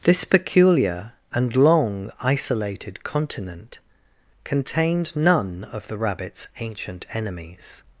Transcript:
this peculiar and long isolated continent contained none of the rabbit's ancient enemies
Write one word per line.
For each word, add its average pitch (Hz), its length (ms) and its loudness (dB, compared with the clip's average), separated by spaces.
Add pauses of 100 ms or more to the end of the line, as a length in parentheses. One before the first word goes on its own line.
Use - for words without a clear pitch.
this - 200 4
peculiar 135 880 2 (180)
and 123 240 0
long 127 540 4 (120)
isolated 107 800 -2
continent 104 760 -6 (640)
contained 165 720 -2
none 107 560 0
of - 160 -10
the 110 100 -8
rabbit's 98 500 -4 (120)
ancient 104 540 -10
enemies 90 720 -8 (160)